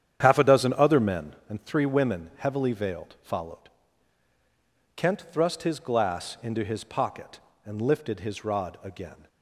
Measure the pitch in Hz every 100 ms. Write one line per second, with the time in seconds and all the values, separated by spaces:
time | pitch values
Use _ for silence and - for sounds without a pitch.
0 | _ _ 131 139 135 135 123 131 147 151
1 | 104 87 76 - _ 104 - 156 143 135
2 | 131 90 80 - 139 139 131 107 101 85
3 | - - - 95 82 80 - _ _ _
4 | _ _ _ _ _ _ _ _ _ -
5 | 170 208 - 147 170 - 175 151 - 117
6 | 98 87 - - 117 113 104 110 - -
7 | 117 - - - _ _ 107 104 120 147
8 | - 98 110 101 107 101 87 - 98 92
9 | 87 - 78 _